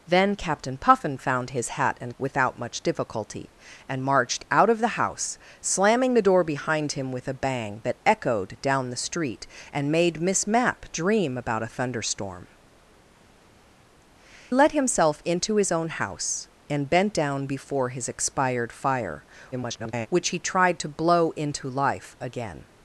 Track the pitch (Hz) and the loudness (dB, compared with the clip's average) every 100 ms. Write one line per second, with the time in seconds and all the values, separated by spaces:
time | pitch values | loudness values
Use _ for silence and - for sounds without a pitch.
0 | - 180 196 202 170 147 135 131 - 254 | 4 4 4 2 -2 -4 -4 0 4 6
1 | 160 135 147 127 123 131 - - 127 - | 4 -2 0 0 0 -4 -4 0 0 0
2 | 123 - 131 143 127 - 120 - - - | -8 -4 -2 2 0 0 -8 -2 -2 -2
3 | 123 113 104 101 - - - - - 131 | -4 -4 -6 -10 -14 -20 -20 -20 -8 -4
4 | 135 139 120 - - 143 202 220 226 - | 2 2 2 -4 0 4 6 4 0 0
5 | 104 - - - - - - - 202 240 | -2 -2 -10 -10 -18 -10 -4 2 4 4
6 | 262 240 196 185 160 139 - 156 147 - | 4 4 6 4 4 -2 -2 -2 -2 -4
7 | 131 127 139 131 135 127 107 104 123 - | -6 -6 -6 -4 -2 -2 -6 -6 -6 0
8 | - 214 139 110 95 - 139 135 127 123 | 2 2 0 -2 -2 -4 0 0 -2 -6
9 | - 175 147 95 - - - 143 143 160 | -6 -4 -4 -6 -14 -20 -8 -4 0 4
10 | 175 156 175 190 - 226 226 - - - | 2 2 -2 0 2 2 2 -2 -12 -4
11 | 170 220 156 127 120 113 110 - 127 117 | 0 2 0 -4 -4 -4 -4 -4 -4 -4
12 | - - 98 90 - - _ _ _ - | -6 -6 -8 -10 -18 -20 _ _ _ -20
13 | _ _ - _ _ _ _ _ _ _ | _ _ -20 _ _ _ _ _ _ _
14 | _ _ - - - 254 294 302 262 - | _ _ -20 -20 -2 4 4 4 0 4
15 | 160 147 175 175 - 214 196 165 165 - | 2 2 -2 -2 2 2 2 0 -2 -4
16 | 107 82 - - - _ - 143 139 170 | -6 -4 -6 -6 -10 _ -4 -4 2 2
17 | 202 185 147 139 139 139 - 139 123 131 | 2 0 -2 -2 -4 -6 -4 -2 -2 -4
18 | 123 - - - 131 123 117 - 143 131 | -8 -6 -4 0 0 0 -4 -2 -2 0
19 | 98 73 - - - 127 117 - 117 120 | -2 -8 -14 -20 -10 -8 -8 -8 -6 -6
20 | 110 175 - 175 - 185 180 175 156 147 | -2 -2 0 -6 -2 2 2 2 -8 -2
21 | 165 175 165 - 147 143 139 127 135 98 | 2 4 2 -2 -6 -6 -6 0 0 -2
22 | - - 127 123 113 69 - - | -10 -12 -10 -8 -10 -12 -18 -20